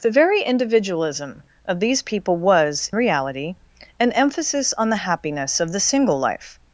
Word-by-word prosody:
The 230 - +2
very 330 - +4
individualism 185 - -1 0.2
of 185 -2 -3
these 255 +6 +1
people 190 -4 -2
was 165 -5 +2
reality 145 - -1 0.4
an 240 0 +3
emphasis 285 +2 +1
on 225 0 -1
the 215 -2 -1
happiness 150 -6 -2
of 170 -1 -2
the 200 - -3
single 270 - +3
life. 130 - -5
195 Hz, 150 wpm, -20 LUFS, 155-250 Hz, 0.4 s, very